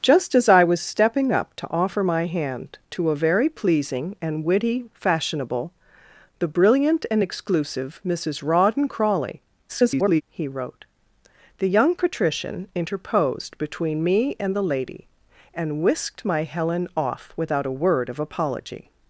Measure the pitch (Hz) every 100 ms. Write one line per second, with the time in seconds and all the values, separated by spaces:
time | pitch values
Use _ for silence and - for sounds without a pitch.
0 | - 339 - 254 240 185 175 175 - -
1 | 220 277 269 147 - - - 165 190 -
2 | 190 165 170 170 143 131 156 - _ -
3 | 160 147 160 190 302 - 196 156 143 127
4 | 170 202 160 156 160 190 185 247 240 _
5 | 196 165 - 151 123 123 156 _ _ _
6 | - - _ _ 170 165 190 269 285 320
7 | - 220 185 - - 170 147 127 131 -
8 | 180 170 160 143 147 170 196 247 285 -
9 | 214 185 123 - _ _ _ - 247 135
10 | 202 160 _ - 147 135 127 _ - _
11 | _ _ _ _ _ _ 190 196 285 359
12 | 359 - 170 - - - 196 180 165 196
13 | - 214 143 - - - 151 - 165 156
14 | 165 196 269 - 196 196 190 135 131 -
15 | _ _ _ _ _ - 160 151 175 311
16 | - - 214 160 156 165 165 175 175 -
17 | 135 - - - 165 143 135 131 180 143
18 | 123 123 151 - 151 127 - - - _